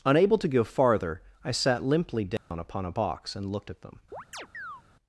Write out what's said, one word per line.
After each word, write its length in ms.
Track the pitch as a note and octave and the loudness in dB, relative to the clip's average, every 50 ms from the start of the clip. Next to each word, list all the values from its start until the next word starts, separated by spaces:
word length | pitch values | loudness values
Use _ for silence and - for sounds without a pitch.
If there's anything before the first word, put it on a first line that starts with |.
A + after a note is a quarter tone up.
| _ | _
Unable 360 | C3+ C#3 D#3 F#3+ G3+ A3 G#3+ | 4 6 6 6 6 4 2
to 80 | - | 2
go 160 | E3 C3 B2 A2 | 2 2 2 2
farther, 580 | - - - C3+ B2 A2+ F#2+ F#2+ E2 D#2+ - - - _ _ - | 2 2 4 4 6 4 4 0 -4 -6 -8 -12 -20 _ _ -8
I 80 | D3 | -6
sat 320 | A2+ - - C3+ B2 A#2 E2 | -4 0 2 2 2 2 2
limply 400 | C3 D3 E3 E3+ - - A2+ G#2 | 0 0 0 0 -2 -4 -4 -4
down 340 | F#2 A2+ G#2+ _ _ E2+ | -2 -4 -6 _ _ -10
upon 280 | E2 E2+ - - G2 F#2 | -10 -8 -8 -8 -6 -6
a 60 | F2+ | -4
box 440 | E2+ A#2 G#2+ F2+ - - - - - | -2 -2 -2 -2 -4 -6 -10 -12 -10
and 160 | G#2+ G2 F#2+ | -8 -6 -6
looked 180 | G2 G2+ - - | -6 -8 -8 -10
at 120 | - _ | -16 _
them. 200 | - - - - _ _ - - - _ - - - _ - - - - C6+ B5+ _ _ _ _ _ | -16 -20 -20 -20 _ _ -18 -18 -16 _ -16 -16 -16 _ -16 -16 -14 -14 -16 -18 _ _ _ _ _